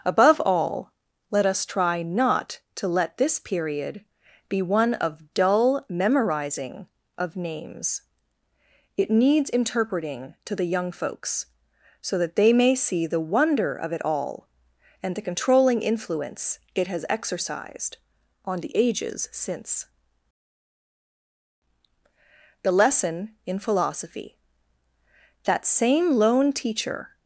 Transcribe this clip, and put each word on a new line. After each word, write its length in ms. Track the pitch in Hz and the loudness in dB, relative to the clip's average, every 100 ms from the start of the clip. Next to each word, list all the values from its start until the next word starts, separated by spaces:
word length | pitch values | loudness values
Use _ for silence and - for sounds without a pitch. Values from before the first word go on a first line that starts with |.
Above 380 | - 175 262 311 | 0 6 6 6
all, 500 | - 180 151 - - _ _ _ _ | 2 0 0 -6 -10 _ _ _ _
let 160 | 208 | 0
us 200 | 196 190 | 2 0
try 360 | - 202 175 170 | -4 -2 0 0
not 580 | 165 190 254 170 - - _ - | -2 0 2 0 -4 -18 _ -6
to 120 | 185 | -2
let 300 | 175 170 - | -2 -2 0
this 220 | 294 - | -2 -2
period 640 | - 180 156 147 143 165 _ _ _ _ _ | -4 -4 -2 -4 -6 -10 _ _ _ _ _
be 140 | 190 | -2
one 320 | 180 208 233 | 2 2 2
of 400 | 240 165 151 156 | 0 -4 -4 -6
dull 520 | - 185 208 247 269 - | 0 4 4 4 2 -4
memorizing 1000 | 175 196 277 220 151 147 - 131 - 170 _ _ - | 0 2 2 2 0 -4 -6 -8 -10 -18 _ _ -8
of 180 | 180 180 | -6 -4
names. 680 | 175 156 - - 180 - _ _ _ _ _ _ _ _ _ - | -8 -8 -12 -10 -8 -8 _ _ _ _ _ _ _ _ _ -4
It 140 | - | 2
needs 400 | 220 262 302 285 | 4 6 4 2
interpreting 840 | 247 233 240 220 185 156 127 135 - - | 0 0 -2 -2 -2 -4 -8 -12 -16 -8
to 100 | 196 | -4
the 80 | |
young 280 | 175 180 180 | -2 -2 -4
folks 560 | - 156 - - - - _ _ _ _ _ | -6 -8 -6 -8 -8 -10 _ _ _ _ _
so 160 | - 185 | -4 -2
that 180 | 170 - | 0 4
they 180 | 214 | 6
may 220 | 240 247 262 | 6 4 2
see 300 | - 175 165 | -2 -2 0
the 140 | 165 | -2
wonder 560 | 160 214 311 277 160 - | 0 0 2 2 0 -4
of 160 | 156 | -6
it 120 | 160 | -4
all, 440 | 156 151 131 - _ _ _ _ _ _ | -2 -2 -4 -10 _ _ _ _ _ _
and 120 | 190 185 | -6 -6
the 60 | |
controlling 600 | 185 175 - 262 262 233 | -6 -4 4 4 6 2
influence 760 | - 226 - 156 135 - - - _ | 0 -2 -2 -6 -6 -8 -10 -10 _
it 140 | - 180 | -4 -2
has 180 | 175 - | -4 -4
exercised 880 | - - 175 - 147 - - - - _ _ _ _ - | -4 -4 -6 -6 -8 -10 -12 -12 -12 _ _ _ _ -6
on 140 | 185 | -6
the 120 | - | -2
ages 560 | - 240 - - - - | 0 2 0 -6 -8 -10
since. 560 | - - 175 - - - _ _ _ _ _ _ _ _ _ _ _ _ _ _ _ _ _ _ _ _ _ _ _ _ _ _ _ | -10 -8 -8 -8 -10 -10 _ _ _ _ _ _ _ _ _ _ _ _ _ _ _ _ _ _ _ _ _ _ _ _ _ _ _
The 100 | 196 | 2
Lesson 600 | 180 233 262 175 165 214 _ - | 6 6 4 -2 -4 -10 _ -6
in 120 | 190 | -6
Philosophy. 800 | - 196 147 147 - - 101 _ _ _ _ _ _ _ _ _ _ _ | 0 0 0 -4 -12 -12 -14 _ _ _ _ _ _ _ _ _ _ _
That 200 | - 185 | -2 0
same 480 | - - 233 294 349 | 0 0 2 4 4
lone 400 | 254 214 254 285 | 4 4 4 2
teacher 560 | 269 233 220 - - - _ | 0 -4 -4 -6 -8 -12 _